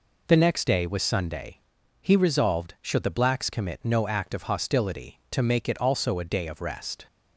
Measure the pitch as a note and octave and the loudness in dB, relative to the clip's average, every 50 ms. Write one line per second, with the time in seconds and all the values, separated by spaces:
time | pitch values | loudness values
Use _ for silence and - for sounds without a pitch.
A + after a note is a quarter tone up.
0 | _ _ _ _ _ - E3+ D#3+ E3 E3+ - - - - G#2+ F2+ F2 E2+ G2 F#2+ | _ _ _ _ _ 4 6 6 6 4 2 0 0 2 2 2 2 0 -2 -2
1 | - - A2+ G2 F2+ E2 E2 D2 - - - _ _ _ _ _ _ _ _ _ | -2 0 0 0 0 -2 -6 -8 -10 -12 -16 _ _ _ _ _ _ _ _ _
2 | _ - G3 G3 F#3 E3+ C3+ D3 A#2+ G2+ F2 E2+ F2 - - _ - - - C3 | _ 2 4 4 4 2 2 2 2 2 2 0 -4 -6 -16 _ -8 -2 -2 0
3 | - G2 E2 A#2+ B2 B2+ C3 - - - - A#2 G2+ F2+ D2+ - - A2+ A#2 A2+ | 0 -2 0 2 2 2 2 -2 -4 -6 -4 -4 -4 -4 -6 -4 -2 0 0 0
4 | G#2+ G2+ G#2+ G2+ - - - - - - G#2 F2+ - - - B2+ G#2+ F#2+ E2+ C#2 | 0 0 -4 -4 -4 -4 -8 -8 -4 -4 -4 -4 -2 0 0 0 0 0 -4 -6
5 | B1 C2+ - _ _ _ - C#3 B2 A#2 A#2+ A#2+ - - A2+ - B2 C3 C#3+ - | -10 -14 -18 _ _ _ -2 0 0 2 0 0 0 -4 -4 0 0 0 0 0
6 | - - G2 F2 F2 E2+ - F#2+ F2 D#2 D2+ - F2 D#2+ C2+ - - - - - | -2 -2 -2 -2 -2 -2 -2 -2 -2 -4 -8 -6 -6 -6 -6 -8 -10 -12 -12 -12
7 | - _ _ _ _ _ _ | -16 _ _ _ _ _ _